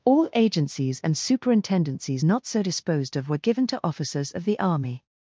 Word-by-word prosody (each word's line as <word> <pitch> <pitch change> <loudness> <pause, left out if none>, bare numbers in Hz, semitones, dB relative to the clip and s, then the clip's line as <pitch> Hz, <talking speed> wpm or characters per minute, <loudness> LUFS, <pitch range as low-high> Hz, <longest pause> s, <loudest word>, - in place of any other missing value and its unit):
All 295 +6 +5
agencies 150 - +1
and 160 - +1
superintendencies 185 - +1
not 215 +10 +2
so 220 -3 0
disposed 150 -6 -2
of 140 +1 -4
were 150 - 0
given 235 - +1
to 255 +2 -4
officers 145 -3 -3
of 175 - -8
the 210 0 +1
Army. 135 -9 -1
170 Hz, 170 wpm, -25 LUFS, 140-225 Hz, -, All